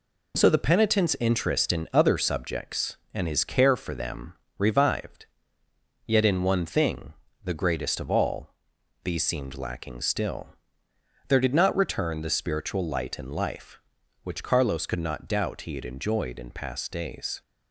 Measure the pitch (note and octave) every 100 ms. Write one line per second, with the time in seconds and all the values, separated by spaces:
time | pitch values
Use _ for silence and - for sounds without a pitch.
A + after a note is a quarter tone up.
0 | _ _ _ - F#3+ D#3 - F3+ G#3+ G#3
1 | F3 - A#2 A#2 - C#2+ - E2+ D#2+ C#3
2 | D#3+ F2 - D2 - B1 - - - -
3 | _ G#2+ E2+ D2+ - - C3+ B2+ - C2
4 | A#1+ A1+ C2+ - _ - G#2 A2 C#3 D2+
5 | - _ - _ _ _ _ _ _ _
6 | - A2 G#2+ F#2 F2+ F#2 E2+ D3+ C#3 C#2+
7 | E2 - _ _ F#2 D#2 F2+ E2 C#2+ -
8 | C#2+ G#2+ C#2+ G1+ - _ _ _ _ _
9 | - E2 - D#2 C#2 C2+ B1 B1 - B1
10 | - - G#2 A1+ G1+ - _ _ _ _
11 | _ _ _ C3+ B2 C#3+ G3 G3 F#3+ -
12 | E2+ D#2 D#2+ - - D#2 - G2 E2+ C2+
13 | B1+ - C2 D#2 F2+ - - - _ _
14 | _ _ - - - B2+ B2 E2 - F2
15 | E2 D2+ - G#2 E2 - - C#2 B1 B1+
16 | G2+ A2 C2+ A#1+ B1 - C2+ - - E2+
17 | E2 - - - _ _ _